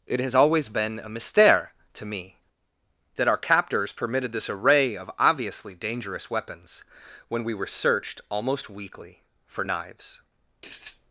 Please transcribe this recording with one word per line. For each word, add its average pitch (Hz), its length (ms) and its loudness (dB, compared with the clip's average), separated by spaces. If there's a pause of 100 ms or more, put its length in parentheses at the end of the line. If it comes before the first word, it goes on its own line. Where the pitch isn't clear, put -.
It 123 140 0
has 123 160 -2
always 151 340 6
been 110 300 -2
a 110 100 -12
mystère 113 600 6 (240)
to - 120 -12
me 95 320 -10 (800)
that 120 120 2
our 107 100 2
captors 123 540 0
permitted 123 400 -4
this 110 160 -4
array 123 480 4
of 95 220 -12
obviously 117 560 -2
dangerous 107 560 -8
weapons 92 540 -8 (440)
when 117 160 -4
we 113 100 -4
were 98 120 -4
searched - 640 -2
almost 117 400 -4
weekly 95 520 -16 (240)
for - 180 -6
knives. 92 600 -6 (880)